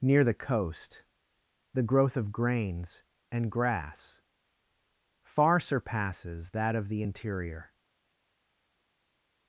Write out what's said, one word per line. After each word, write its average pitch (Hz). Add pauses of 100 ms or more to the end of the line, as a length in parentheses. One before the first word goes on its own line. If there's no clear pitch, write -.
Near 139
the 117
coast - (720)
the 131
growth 135
of 104
grains 104 (280)
and 117
grass 113 (1000)
far 165
surpasses 95
that 110
of 107
the 107
interior. 92 (1700)